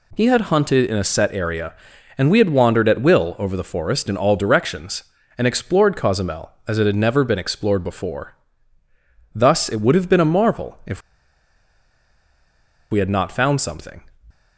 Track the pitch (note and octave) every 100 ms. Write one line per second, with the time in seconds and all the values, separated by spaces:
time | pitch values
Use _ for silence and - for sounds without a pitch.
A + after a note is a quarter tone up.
0 | _ - A3+ B3 F3+ D3+ C#3+ C3 B2 G#2+
1 | F#2+ - G#2 G2 E2+ E2 D#2+ - - -
2 | - - C3+ A3 G3 C3+ A#2+ A2+ A2 G#2+
3 | C#3+ D#3+ E2+ - G2 F#2 - F2+ D#2+ -
4 | - G2 G2+ G2+ G2+ D#3 - D#2 E2 -
5 | _ _ _ - B2 B2 - F3+ G#3 F3+
6 | A2 G2 F2+ D#2 - _ - A2 G#2 G2+
7 | A2+ C3+ B2+ G2 - - G#2 G2+ F2+ -
8 | F#2 C#2+ - _ _ _ _ _ _ _
9 | _ _ _ G#2+ B2+ D#3+ - A2+ G#2+ F3
10 | F3+ F#3 D#3 F3 A3 - C2 - - -
11 | _ _ _ _ _ _ _ _ _ _
12 | _ _ _ _ _ _ _ _ _ G#2
13 | F#2+ G2 F2+ - C3+ C#3 - D#2 - -
14 | - _ - _ _